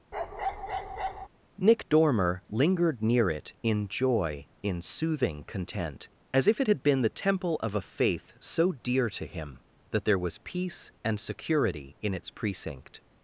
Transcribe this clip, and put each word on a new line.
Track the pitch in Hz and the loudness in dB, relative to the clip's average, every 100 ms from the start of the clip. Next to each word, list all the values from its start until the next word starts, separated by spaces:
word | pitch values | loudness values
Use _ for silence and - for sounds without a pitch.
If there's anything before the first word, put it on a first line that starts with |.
| _ - - - 762 - 807 784 831 762 762 - - _ _ - | _ -8 -8 -4 -4 -4 -6 -6 -6 -6 -6 -6 -16 _ _ 2
Nick | 190 226 - | 4 4 4
Dormer | 156 156 113 87 90 - | 4 6 4 2 0 -4
lingered | 107 156 180 170 120 | 0 2 4 2 2
near | 110 123 98 | 2 4 4
it | 76 - - | 0 -8 -4
in | 117 104 104 | 0 0 -2
joy, | - 131 117 82 73 - _ | 0 2 2 0 -4 -12 _
in | 104 87 | -4 -4
soothing | - - 165 151 110 76 | -6 -4 -2 0 0 -2
content, | - 101 87 104 82 69 - _ _ | -6 -6 -4 -4 -4 -6 -16 _ _
as | - 180 | 2 4
if | 226 | 2
it | 240 | 0
had | 190 | 2
been | 147 135 | 2 4
the | 117 - | 2 2
temple | 196 196 180 160 | 0 0 -2 -2
of | 104 | -2
a | 98 | -2
faith | - - 120 85 - - | -4 0 0 0 -8 -12
so | - - 180 | -4 0 0
dear | 139 123 127 120 | 0 -2 0 0
to | - | -4
him | 80 85 76 65 _ _ _ | -6 -6 -8 -12 _ _ _
that | 110 | -2
there | - 98 | 2 2
was | 90 - | 2 -4
peace | - 180 180 - - _ | -8 -6 -4 -4 -8 _
and | 117 107 | -4 -2
security | - 104 - 156 113 76 67 - | -4 -6 0 2 2 0 -10 -6
in | - | -4
its | 95 - | -2 -6
precinct. | - 107 95 - 67 - - _ _ | -4 -2 -2 -4 -8 -14 -20 _ _